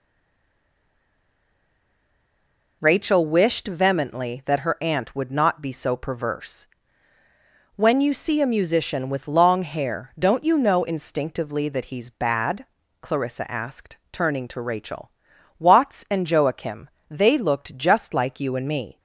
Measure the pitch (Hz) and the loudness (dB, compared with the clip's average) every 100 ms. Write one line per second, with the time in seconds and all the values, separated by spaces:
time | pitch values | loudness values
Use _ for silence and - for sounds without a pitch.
0 | _ _ _ _ _ _ _ _ _ _ | _ _ _ _ _ _ _ _ _ _
1 | _ _ _ _ _ _ _ _ _ _ | _ _ _ _ _ _ _ _ _ _
2 | _ _ _ _ _ _ _ _ 156 190 | _ _ _ _ _ _ _ _ 2 2
3 | - 190 156 165 220 - 220 165 190 185 | 2 2 4 4 4 0 -4 0 2 2
4 | 139 127 123 127 - 143 160 - 165 147 | -2 -6 -8 -8 -2 0 0 -4 -2 -2
5 | 113 139 127 139 156 - 139 127 135 127 | -4 -6 -4 0 0 0 -8 -4 -4 -4
6 | - 120 117 92 - - - _ _ _ | -6 -4 -4 -6 -10 -12 -16 _ _ _
7 | _ _ _ _ _ _ _ - 214 262 | _ _ _ _ _ _ _ 2 4 4
8 | 285 277 - 302 269 220 175 160 - 135 | 2 0 0 0 2 0 2 0 0 -4
9 | 131 135 - 156 175 185 160 156 131 98 | -4 -6 0 4 4 4 -2 -4 -4 -4
10 | 120 - 180 240 302 320 233 180 175 160 | -10 0 2 2 2 2 2 2 0 -4
11 | - - 156 165 151 147 147 139 - 127 | -2 -4 -4 -4 -4 -2 -2 -4 -6 -10
12 | 120 _ 120 113 120 202 - _ _ _ | -10 _ -2 0 -2 -6 -12 _ _ _
13 | - 147 120 - - 117 101 - - - | -4 -2 -2 -6 -8 -6 -8 -10 -14 -20
14 | _ - 165 143 123 127 120 110 - - | _ -4 -2 -2 -6 -8 -6 -6 -8 -12
15 | - _ _ _ _ _ 165 208 285 - | -14 _ _ _ _ _ 8 8 6 -8
16 | - 196 170 160 139 - 123 107 - _ | -4 -2 2 4 2 0 -10 -10 -16 _
17 | _ 151 208 294 180 139 - 135 151 220 | _ 2 2 4 0 -2 -4 -2 2 2
18 | - 143 127 - 135 127 135 151 95 - | 2 -2 -2 -4 -4 -4 -4 -4 -6 -14